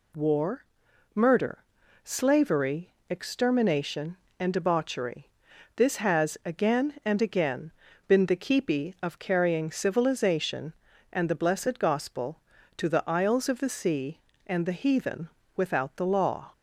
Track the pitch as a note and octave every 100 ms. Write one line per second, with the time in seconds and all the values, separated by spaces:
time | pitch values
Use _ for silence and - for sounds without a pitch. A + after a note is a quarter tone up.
0 | _ D#3 D3+ D3 E3 C4 _ _ _ _
1 | _ G#3 A#3+ A#3 C3+ - _ _ _ _
2 | - - C4 D4+ D4 D3+ C3+ D3+ F3 _
3 | _ F3+ - - B3 B3 A3 D3 C#3+ D3+
4 | D#3 F3+ _ _ F#3 F#3 F3 E3+ D#3 -
5 | B2 C#3+ - _ _ - - - C4 -
6 | G#3 E3 D#3 - F3 D#3+ G#3 A#3+ D4 -
7 | G#3+ G#3 A3 F#3+ D3+ B2+ D#3 _ - -
8 | _ G3 F#3 F#3 - C4+ C4+ D3 D#3+ -
9 | F3 - - F3+ F3 D#3+ D#3+ - G3 G3
10 | B3+ C4 G3+ D#3+ - B2+ C#3 - _ _
11 | _ F#3 E3+ D#3+ E3 F#3+ B3+ B3 F3 D3
12 | - - B2+ - _ _ _ - E3+ D#3
13 | - E3+ G3 B3 C4+ B3 C4+ - F#3 D3
14 | C3+ - _ _ - F3+ E3+ F3 C#4 C4
15 | - - E3+ _ _ - F3+ D3+ C3+ -
16 | F3+ G3 E3 - C3+ _